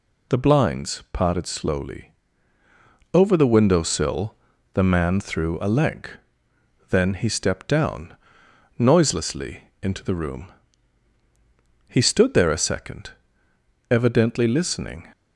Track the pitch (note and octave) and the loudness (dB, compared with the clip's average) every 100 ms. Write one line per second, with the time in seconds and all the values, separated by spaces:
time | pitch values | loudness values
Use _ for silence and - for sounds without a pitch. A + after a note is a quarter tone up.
0 | _ _ _ B2+ C#3 D3 G#2 C2 - - | _ _ _ 0 4 4 2 -2 -8 -12
1 | - - F2 F2 D2+ - E2+ C#2+ C#2 - | -12 -2 -2 -2 -6 -8 -6 -6 -8 -14
2 | - _ _ _ _ _ _ _ _ _ | -18 _ _ _ _ _ _ _ _ _
3 | _ E3+ F#3+ F3 C3+ A2+ G#2+ F2+ D#2+ - | _ 2 4 4 6 6 6 2 0 -2
4 | D2 C#2+ G#2+ _ _ _ _ - F#2+ F2 | -2 -2 -8 _ _ _ _ -2 2 2
5 | E2+ F#2+ - - E2 E2+ G2+ B2 D#3 - | 2 -2 -4 -4 -4 -4 -2 0 -2 -4
6 | - - _ _ _ _ _ _ _ F#2+ | -18 -20 _ _ _ _ _ _ _ 0
7 | F#2 F#2 A2+ - G2 F#2 - D3+ C#3+ G#1 | 0 -2 -4 -2 -4 -4 -2 -2 -2 -6
8 | - - _ _ _ _ _ - A#2+ E3+ | -16 -20 _ _ _ _ _ 0 4 4
9 | D3 F2 - C#2 C2+ - _ _ F#2+ F#2+ | 2 -2 -8 -10 -10 -12 _ _ -6 -6
10 | - F2+ D2+ C2 - _ _ _ _ _ | -6 -4 -6 -8 -16 _ _ _ _ _
11 | _ _ _ _ _ _ _ _ _ C3+ | _ _ _ _ _ _ _ _ _ 0
12 | - - C4 C3 E2+ D#2 - - - - | 2 4 4 4 2 0 -4 -6 -10 -16
13 | - - _ _ _ _ _ _ _ A#2 | -18 -20 _ _ _ _ _ _ _ 2
14 | A#2+ A#2 A2+ A#2+ A#2 B2+ F3+ - A1 D2 | 2 2 0 0 0 0 -4 -8 -10 -12
15 | - _ _ | -18 _ _